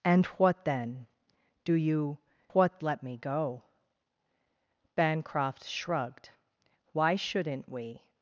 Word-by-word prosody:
"And 180 Hz, +1 st, +7 dB
what 185 Hz, -1 st, +5 dB
then? 125 Hz, -4 st, -3 dB, 0.6 s
Do 170 Hz, -, +2 dB
you 155 Hz, -3 st, +1 dB, 0.3 s
what 185 Hz, -1 st, +5 dB
let 150 Hz, -3 st, -1 dB
me 125 Hz, -2 st, -8 dB
go?" 135 Hz, -1 st, -3 dB, 1.3 s
Bancroft 155 Hz, -4 st, +1 dB
shrugged. -, -, -3 dB, 0.6 s
"Why 160 Hz, +3 st, +4 dB
shouldn't 180 Hz, -8 st, -2 dB
we? 115 Hz, -2 st, -10 dB
155 Hz, 100 wpm, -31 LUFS, 130-170 Hz, 1.3 s, And